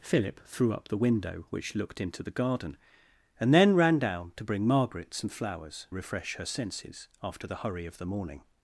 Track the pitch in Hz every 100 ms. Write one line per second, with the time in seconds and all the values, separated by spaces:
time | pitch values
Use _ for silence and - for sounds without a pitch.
0 | - 156 101 - - - 120 107 - 101
1 | 120 113 87 87 - - - 107 - -
2 | 92 - - - 127 127 80 - _ _
3 | _ _ _ _ 117 160 202 185 165 160
4 | 120 87 87 - 107 101 107 135 123 -
5 | 82 - 107 - 110 85 78 - - 92
6 | - 95 - - 90 - 107 - - -
7 | - _ 95 - 90 95 113 90 85 -
8 | 90 101 87 69 _ _